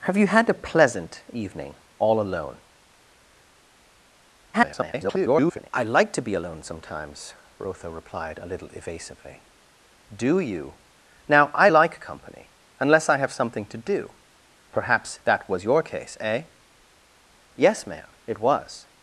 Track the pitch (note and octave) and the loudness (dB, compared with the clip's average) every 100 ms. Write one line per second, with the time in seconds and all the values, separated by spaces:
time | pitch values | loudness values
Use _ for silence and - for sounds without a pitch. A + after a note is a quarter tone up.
0 | - F#3+ G3 G#3+ A3+ F3+ - E3 C#3 G#2+ | 0 2 4 4 2 -2 0 4 4 2
1 | E2 - - A#2 G2 E2 C#2 - _ _ | -10 -14 -12 -8 -8 -10 -14 -16 _ _
2 | G#2+ A2 G2+ F2 C#2+ A#1 _ _ _ _ | 2 2 0 -4 -8 -14 _ _ _ _
3 | _ _ _ _ _ _ _ _ _ _ | _ _ _ _ _ _ _ _ _ _
4 | _ _ _ _ _ G#3 A#3+ - E3 D3 | _ _ _ _ _ 0 0 0 -6 -4
5 | F#3 F#3+ E3 D3+ D#3+ - - B2+ A2 C#3 | -2 0 2 4 4 0 -6 -4 2 2
6 | G#3+ - A#2 F#2 F2 D#2+ - E2 - D#2 | 2 -2 -2 -2 -4 -10 -12 -12 -10 -10
7 | D2+ D2 - - _ _ G2 F#2 F2 E2 | -10 -14 -18 -20 _ _ -10 -8 -10 -12
8 | - F#2 D#2+ D#2 F2 F#2 D#2+ - F2+ E2 | -10 -8 -8 -10 -10 -10 -10 -14 -12 -12
9 | - C#2+ C#2+ C#2 _ _ _ _ _ _ | -14 -18 -20 -20 _ _ _ _ _ _
10 | _ G2+ A#2+ F#3 D3 F2 C#2 - _ _ | _ -4 0 0 0 -6 -10 -16 _ _
11 | _ _ - D3 C#3+ C#3+ G3 D#3+ E3 - | _ _ 4 6 6 6 6 8 4 0
12 | - D2+ - - - _ _ _ C3+ D#3 | -16 -16 -16 -20 -20 _ _ _ 4 4
13 | D#3 C#3+ C3+ - A#2+ A2+ G#2 A#2 A2+ F#3+ | 4 0 0 -2 -4 -4 -8 -10 -4 -4
14 | A2 - _ _ _ _ _ - A2+ A2+ | -4 -18 _ _ _ _ _ -4 0 0
15 | - - - G#2 - F#2 G2+ D3+ D#3 F#2 | -2 -6 0 0 0 -4 2 0 0 -10
16 | - - A2 A#2 D#3+ _ _ _ _ _ | -12 -8 -4 -4 -6 _ _ _ _ _
17 | _ _ _ _ _ - D#3 A3 - D#2+ | _ _ _ _ _ 2 2 2 -10 -14
18 | - _ - G2+ A#2 C#3+ - - - _ | -16 _ -10 -2 0 0 -4 -20 -20 _